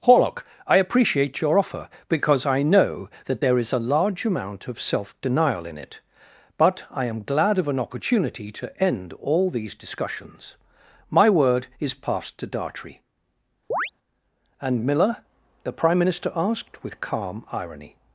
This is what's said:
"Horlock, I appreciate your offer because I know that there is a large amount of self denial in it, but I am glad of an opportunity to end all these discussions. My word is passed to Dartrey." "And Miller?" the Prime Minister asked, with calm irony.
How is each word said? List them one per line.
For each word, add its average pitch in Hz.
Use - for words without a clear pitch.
"Horlock, 208
I 165
appreciate 185
your 160
offer 87
because 147
I 135
know 107
that -
there 127
is 117
a 117
large 175
amount 104
of 120
self -
denial 127
in 80
it, -
but 180
I 131
am 110
glad 165
of 165
an 135
opportunity 123
to -
end 95
all 175
these 110
discussions. -
My 196
word 127
is 139
passed -
to -
Dartrey." 85
"And 127
Miller?" 165
the 127
Prime 170
Minister 175
asked, 196
with -
calm 104
irony. 82